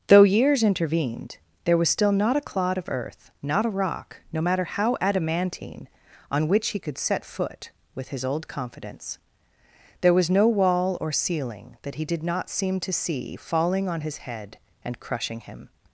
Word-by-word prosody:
Though 200 0 +12
years 235 +6 +5
intervened, 165 - 0 0.3
there 170 0 +5
was 170 -1 +3
still 205 -1 +3
not 210 +7 +3
a - - 0
clod 185 -8 -2
of 185 - -5
earth, 125 - -7
not 170 +10 +1
a 225 -4 -2
rock, 190 -3 -3 0.2
no 160 - -1
matter 180 +2 +1
how 220 +7 0
adamantine, 180 -2 -2 0.4
on 150 +2 +1
which 210 +5 +3
he 205 - -3
could 150 -6 -7
set - - 0
foot - - -6 0.3
with 130 0 -8
his 130 -2 -5
old 150 +5 -3
confidence; 125 -3 -8 0.8
there 180 0 +7
was 180 -1 +4
no 195 +5 +5
wall 185 -4 +3
or 155 - -3
ceiling 125 - -2
that 140 - -7
he 155 - -4
did 165 0 -3
not 175 +2 -2
seem 190 -1 -1
to 185 +1 -4
see 155 -6 -2
falling 175 +4 0
on 170 -3 -3
his 150 -1 -6
head 110 -4 -10 0.3
and 120 -1 -6
crushing 115 0 -5
him. - - -15
175 Hz, 180 wpm, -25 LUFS, 150-195 Hz, 0.8 s, Though